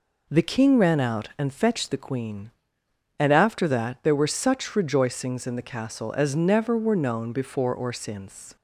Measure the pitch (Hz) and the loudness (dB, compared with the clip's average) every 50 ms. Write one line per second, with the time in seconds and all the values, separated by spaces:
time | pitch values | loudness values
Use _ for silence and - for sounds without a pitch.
0 | _ _ _ _ _ _ 143 156 - - - - 269 277 269 247 196 170 165 147 | _ _ _ _ _ _ 2 2 2 2 2 4 6 6 6 6 6 4 4 2
1 | 131 120 113 107 - - - - 143 139 135 - - 233 233 - - - 139 - | 2 0 -2 -4 -6 -8 -6 -4 -4 -4 -2 0 0 0 0 -2 -6 -6 -6 -8
2 | - - 135 123 117 110 104 101 98 113 _ _ _ _ _ _ _ _ _ _ | -6 -8 -6 -6 -6 -8 -10 -10 -14 -16 _ _ _ _ _ _ _ _ _ _
3 | _ _ _ - 147 143 147 156 190 226 - - 196 160 131 117 113 120 131 _ | _ _ _ 0 4 6 6 6 6 4 2 -2 0 0 0 0 0 -4 -8 _
4 | _ 156 151 139 151 147 - - - 262 262 262 - - - 214 185 139 139 139 | _ 0 2 2 2 0 -2 -2 0 0 0 0 -4 -4 -2 -2 -2 2 2 2
5 | 131 123 - - - 127 127 120 - 131 120 123 120 - - 117 110 113 - - | 2 2 -2 -6 -6 -6 -6 -6 -6 -6 -8 -8 -8 -8 -8 -8 -8 -8 -8 -8
6 | 113 110 - - 147 143 135 160 170 185 208 220 220 247 233 226 220 220 214 180 | -8 -6 -2 -2 -2 0 0 0 2 2 2 2 2 0 -2 0 0 0 0 2
7 | 143 123 117 113 113 117 117 135 131 - - 139 127 123 - - 123 123 117 - | 0 0 -2 -2 -4 -4 -4 -6 -6 -4 -4 -2 -2 -2 -2 -2 -4 -6 -6 -8
8 | - - 107 98 98 98 - - - - - _ | -10 -10 -10 -10 -12 -14 -18 -20 -20 -20 -20 _